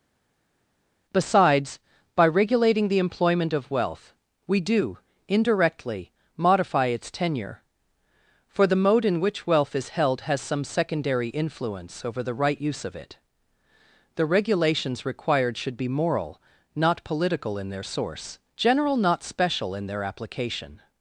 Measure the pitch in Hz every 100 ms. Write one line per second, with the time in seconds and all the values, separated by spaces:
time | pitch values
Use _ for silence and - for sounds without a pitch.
0 | _ _ _ _ _ _ _ _ _ _
1 | _ 190 - 208 175 143 139 - _ _
2 | _ - 165 165 208 240 226 214 208 196
3 | 180 - 175 175 165 151 123 135 98 80
4 | - _ _ _ - 196 165 226 127 92
5 | _ _ _ 202 226 208 170 - 123 101
6 | 87 _ _ - 170 190 180 143 131 120
7 | - - 175 139 98 - _ _ _ _
8 | _ _ _ _ _ - 190 190 190 226
9 | 214 170 196 - - 160 143 139 - -
10 | 143 131 - 139 - 147 139 - 165 156
11 | 143 127 117 143 160 - 120 98 85 -
12 | 123 117 123 120 143 143 147 135 92 87
13 | - - _ _ _ _ _ _ _ _
14 | _ - 156 185 214 190 160 160 139 123
15 | 135 - - 143 123 117 135 120 127 135
16 | 170 123 78 - _ _ _ 147 160 175
17 | - 156 180 165 110 101 98 98 95 -
18 | 101 78 - - _ - 226 269 294 269
19 | 190 170 - - 180 - 98 98 98 104
20 | 98 - 110 - 120 - 73 76 _ _